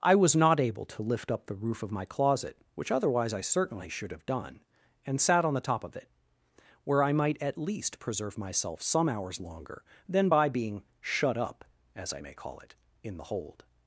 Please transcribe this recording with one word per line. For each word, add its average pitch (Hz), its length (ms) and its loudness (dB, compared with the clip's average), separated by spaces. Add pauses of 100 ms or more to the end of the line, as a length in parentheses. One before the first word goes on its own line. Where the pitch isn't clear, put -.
I 185 120 8
was 190 200 6
not 160 240 6
able 110 260 0
to - 180 -8
lift 110 260 -2
up 110 160 -2
the - 80 -8
roof 110 300 -4
of 101 80 -6
my 98 140 -4
closet, 139 520 0 (160)
which - 180 -6
otherwise 123 420 2
I 98 80 -4
certainly 117 460 -2
should 90 220 -8
have - 160 -12
done, 131 380 -4 (420)
and 135 160 -2
sat 175 240 4
on 151 80 2
the 131 80 0
top 117 220 -2
of 85 120 -14
it: - 140 -12 (760)
where 139 180 4
I 143 100 2
might 151 260 2
at 143 160 -4
least 170 440 -6
preserve 107 360 -4
myself 95 460 -4
some 165 260 2
hours 98 320 -4
longer, 82 440 -12 (260)
than 190 220 2
by 151 180 6
being 113 380 -4 (160)
shut - 360 0
up - 280 -6 (320)
(as - 160 -8
I 71 80 -10
may 71 160 -14
call - 240 -12
it) - 160 -20 (260)
in 98 160 -10
the - 160 -8
hold. 82 320 -8 (200)